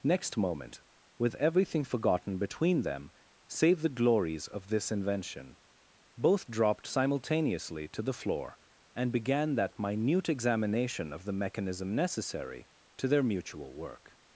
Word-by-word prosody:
Next 180 -3 +2
moment, 85 - -3 0.4
with 120 -1 +1
everything 160 +1 +3
forgotten 100 -7 0
between 160 - +2
them 70 +1 -5 0.4
save 165 0 +4
the 130 -7 +1
glories 90 -10 +3
of 100 -1 -10
this 110 -2 0
invention, 100 -8 -3 0.6
both 185 +6 +3
dropped 110 -2 +1
simultaneously 135 - 0
to - - -5
the - - -3
floor - - -4 0.4
and 125 +1 0
began 135 +5 +1
that 115 - 0
minute 110 - +1
examination 120 - 0
of 85 +5 -11
the 100 - -3
mechanism 95 -1 -3
necessary 180 +8 -3 0.3
to 130 - 0
their 145 +1 +4
mutual 100 -8 -3
work. - - -13
115 Hz, 135 wpm, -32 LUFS, 100-140 Hz, 0.6 s, save